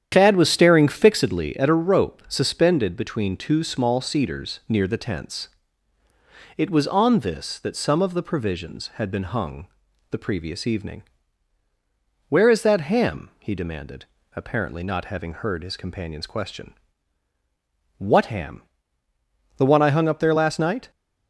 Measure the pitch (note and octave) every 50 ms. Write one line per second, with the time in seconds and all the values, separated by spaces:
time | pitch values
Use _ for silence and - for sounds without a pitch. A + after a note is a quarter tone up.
0 | _ _ - F#3 F#3+ G#3 G#3 F3+ D#3+ - - - F3 E3+ E3+ D#3+ D3 C#3+ - -
1 | - G#3+ G#3 - - A2+ F2+ F2 D#2+ C#2+ - - C3+ C#3+ E3 E3 E3 F#3 G3 D3
2 | F#2+ B1+ - _ _ - - - C3+ - - - E3 F3 F3+ C#3+ A2+ F#2 E2+ -
3 | A2+ - - A2+ G#2 F#2+ F#2 - - - D3+ D#3 D#3+ - - - B2 A#2+ B2 B2+
4 | C3 - - D3+ C3 F2 C#2+ C#2 C2+ - - - _ - A2+ G#2 F#2+ F2+ A2+ A2
5 | - - F#2 C#2+ - - - - - - _ _ _ _ _ _ _ _ _ _
6 | _ _ _ _ _ _ _ - - - - - D#3 F3+ E3+ D3+ C#3 - - G3
7 | A3 B3 A#3+ F#3 A2+ F#2+ D#2+ C#2 - - - - - G#2+ E2+ - - - C#3+ E3
8 | F#3+ F#3+ F3 F3+ E3+ - - D3 G#2+ G2+ F2+ E2+ F2 D#2+ - - - - - -
9 | A2+ F#2+ G2 G2+ F#2+ E2 G2+ A#2+ F#2+ D2 C2+ C#2+ - _ _ _ _ _ _ _
10 | _ _ - - - - G#2+ F2 D#2+ D#2+ D2+ - - B2 A2+ G2+ G2 - - -
11 | - _ _ _ _ _ _ _ _ _ _ _ _ _ _ _ _ _ _ _
12 | _ _ _ _ _ _ C#3 E3 G#3 A#3+ A3+ - - G#3+ G#3 F#3 C#3+ C#3+ G#3 B3
13 | A3 A2+ D2 - - - _ _ _ - G2+ E2+ F2+ E2+ E2 D2+ C#2+ C2 C2+ C2
14 | - _ _ _ _ _ _ - - - - A#2 F#2+ A#1+ B1+ E2+ F2+ G2 F#2+ F2+
15 | - - F#2+ F2+ F2 E2 E2 - - A2 F#2 D#2+ E2 F#2 - - - F#2 - G2+
16 | F2 D#2+ D#2 D2+ - - - A2 G2 - - - - - _ _ _ _ _ _
17 | _ _ _ _ _ _ _ _ _ _ _ _ _ _ _ _ _ _ _ _
18 | G2 G2+ C#3 G3 G#3 - A#2+ F#2+ D#2 C2+ A#1+ G1+ _ _ _ _ _ _ _ _
19 | _ _ _ _ _ _ _ _ _ _ _ _ C3+ C3 D3+ D3+ D3 D3 C#3 E3
20 | E3 D#3 D3+ - E3 D#3+ D#3+ D#3 D#3 D#3 - - D#3+ E3 G#3 B3+ - - _ _
21 | _ _ _ _ _